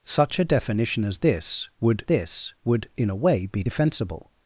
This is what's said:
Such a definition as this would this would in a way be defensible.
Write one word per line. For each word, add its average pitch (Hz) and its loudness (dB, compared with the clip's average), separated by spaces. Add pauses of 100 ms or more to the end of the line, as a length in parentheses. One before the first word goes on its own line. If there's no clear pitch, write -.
Such - 0
a 180 2
definition 113 0
as 101 -4
this - 0 (100)
would 113 2
this - -2
would 117 0
in 113 0
a 95 -4
way 110 2
be 98 -4
defensible. 113 -2 (140)